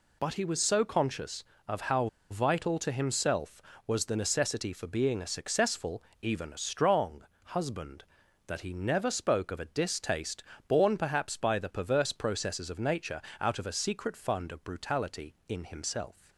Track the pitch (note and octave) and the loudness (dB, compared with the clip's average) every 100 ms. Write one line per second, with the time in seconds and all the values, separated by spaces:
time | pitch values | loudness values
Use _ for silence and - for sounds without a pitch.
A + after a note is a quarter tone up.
0 | _ _ D3 - F3+ D#3+ - G#3 A3 F3 | _ _ -2 0 0 2 4 4 4 4
1 | C3+ - E2+ - - _ - G#2 - C3 | 2 0 -8 -10 -14 _ -4 -4 2 2
2 | A#2 _ _ G2+ B2+ E3+ E3+ E3 - B2+ | 2 _ _ 2 2 4 2 0 0 0
3 | C3+ - D3+ G#2 D2 - - - - A2+ | 0 2 2 2 -2 -14 -20 -12 0 0
4 | - A2 G2+ - C#3+ - G#2 F#2 F#2 A2 | 2 0 2 2 2 0 -4 -6 -4 2
5 | C3+ A2 F2 - - - A3+ - F2 E2+ | 2 2 -4 -6 -2 2 2 2 -4 -6
6 | - _ A2+ G#2+ D#2+ D2 - - E3+ F#3 | -12 _ -2 -2 -4 -6 -8 2 4 4
7 | F#2 D2 - _ - F3 D3+ F2+ D2 C#2 | 2 -6 -20 _ -6 -4 -2 -6 -8 -12
8 | - _ _ _ - E2 F#2 F2+ G2+ E3+ | -20 _ _ _ -8 -6 -6 -4 0 0
9 | A#3+ - - G#2+ F2+ F2 E2 - F3 - | 0 -2 2 2 0 -6 -4 -2 -2 -2
10 | - E2 D#2 - - - _ C#3+ G3 G#3+ | -2 -2 -2 -10 -14 -20 _ 6 6 4
11 | D3+ D3 - - A2+ G#2+ F2+ - F#2 C3+ | 0 0 -2 0 2 2 0 -4 2 2
12 | C#3+ - A#2 F#2+ G2 - F2 F2 B2+ E3+ | 2 0 -2 0 -2 -4 -8 -2 0 0
13 | - D#2 - - A2 A2+ F#2+ - - G3+ | -4 -8 -10 -2 0 0 -4 -2 -2 -2
14 | - - - G2 F2 E2 - F2+ - C#3+ | -4 -4 -2 -2 -2 -8 -8 -8 -2 0
15 | F#2 - D2+ _ - F#2+ E2 D#2+ D#2 - | 0 -6 -12 _ -8 -6 -6 -8 -6 -4
16 | C2+ - - | -8 -12 -20